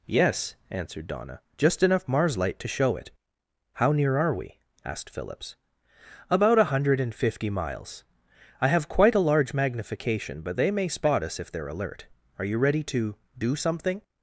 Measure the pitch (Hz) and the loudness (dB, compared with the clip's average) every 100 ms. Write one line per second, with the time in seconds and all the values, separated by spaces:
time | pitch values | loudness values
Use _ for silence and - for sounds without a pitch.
0 | - 107 165 98 - - _ 92 82 - | 0 2 2 2 -8 -14 _ -8 -6 -10
1 | 80 69 65 65 _ - 156 - 185 185 | -8 -8 -10 -14 _ 0 0 4 2 2
2 | - 131 170 107 92 - - - 131 87 | 0 0 2 0 -2 -2 -8 0 0 0
3 | - _ _ _ _ _ _ - 131 147 | -8 _ _ _ _ _ _ 0 2 4
4 | 139 135 165 98 - - _ _ 65 73 | 2 2 0 -2 -6 -16 _ _ -10 -10
5 | - - 55 - - - _ _ _ _ | -10 -10 -10 -12 -14 -16 _ _ _ _
6 | - - - 185 208 233 175 139 143 131 | -20 -20 -2 4 6 6 4 2 2 2
7 | 123 - 123 - 107 98 78 57 - - | 0 0 -2 0 -4 -2 -4 -6 -12 -18
8 | _ _ _ _ - _ 131 170 151 - | _ _ _ _ -20 _ 0 0 0 4
9 | 208 214 165 151 135 139 139 120 - 110 | 6 6 4 2 2 0 -2 -4 -8 -6
10 | 123 110 - 71 82 90 156 202 185 - | -2 -2 -4 -8 -6 0 0 0 -4 -2
11 | 151 127 82 - 85 85 71 80 101 - | 0 0 -2 -8 -8 -8 -6 -6 -8 -8
12 | - _ _ - 98 113 139 151 151 127 | -20 _ _ -8 -4 2 2 0 -2 -2
13 | 110 104 _ - 117 147 170 165 185 190 | -2 -6 _ -4 -2 0 -2 -2 -4 -6
14 | _ _ | _ _